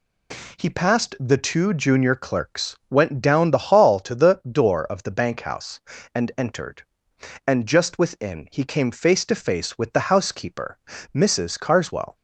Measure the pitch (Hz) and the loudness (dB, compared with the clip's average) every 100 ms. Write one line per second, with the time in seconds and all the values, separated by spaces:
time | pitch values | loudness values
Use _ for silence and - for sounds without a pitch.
0 | _ _ _ - - - 156 - 180 226 | _ _ _ -18 -18 -8 -6 -2 0 0
1 | - - 123 131 - 165 190 165 135 131 | -2 -8 0 0 2 0 0 0 2 2
2 | 127 127 - 95 - - - - _ 131 | 2 0 -2 -4 -4 -8 -10 -12 _ 2
3 | 160 139 143 151 170 135 - 202 170 95 | 2 0 2 4 4 2 4 6 6 4
4 | - 120 165 190 127 117 110 85 78 95 | -2 2 4 4 -2 2 2 2 -4 -8
5 | - 98 120 117 78 60 - - - - | -6 -4 -4 -4 -8 -10 -12 -18 -20 -20
6 | - 123 120 - 120 - 67 - _ _ | -10 -6 -4 -4 -6 -6 -12 -14 _ _
7 | _ _ - - - 131 110 165 170 - | _ _ -20 -6 0 0 2 2 2 -2
8 | 170 - 104 80 76 - 135 156 123 - | -2 -2 -10 -10 -10 -8 -4 -2 -2 0
9 | 165 185 - 214 - 87 - - 113 135 | 2 2 0 -4 -2 -4 -4 -8 -2 -2
10 | - 190 - - 87 - - - - - | 2 0 0 -10 -12 -10 -12 -14 -20 -20
11 | - 131 208 - 85 - - 175 170 - | -8 0 0 0 -4 -8 0 0 0 -8
12 | - - | -10 -14